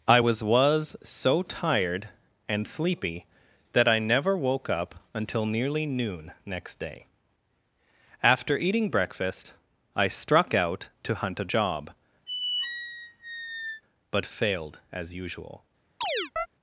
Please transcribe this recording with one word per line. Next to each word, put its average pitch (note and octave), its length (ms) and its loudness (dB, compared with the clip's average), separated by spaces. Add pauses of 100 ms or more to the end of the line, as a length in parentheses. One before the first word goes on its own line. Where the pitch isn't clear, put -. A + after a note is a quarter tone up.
I A#2+ 120 10
was A#2 260 4
was C#3+ 600 4
so D3+ 400 0
tired G#2 640 -2 (380)
and G#2+ 220 -2
sleepy A#2+ 600 -4 (460)
that A#2+ 160 6
I A2+ 100 6
never C3 380 2
woke C3+ 320 0
up F2 280 -2 (180)
until G#2+ 320 -2
nearly C3+ 400 -2
noon G#2 460 -4 (120)
next F#2 340 -8
day. - 280 -8 (1160)
After B2+ 360 4
eating G3+ 320 0
breakfast, F#2 640 -2 (400)
I G2 140 4
struck - 440 4
out F#2 380 0 (140)
to A#2 100 -2
hunt F#2+ 260 -4
a F#2+ 60 -4
job, F2 460 0 (2250)
but G2+ 140 0
failed F2+ 560 -4 (120)
as F2 220 -8
usual. F2 520 -12 (960)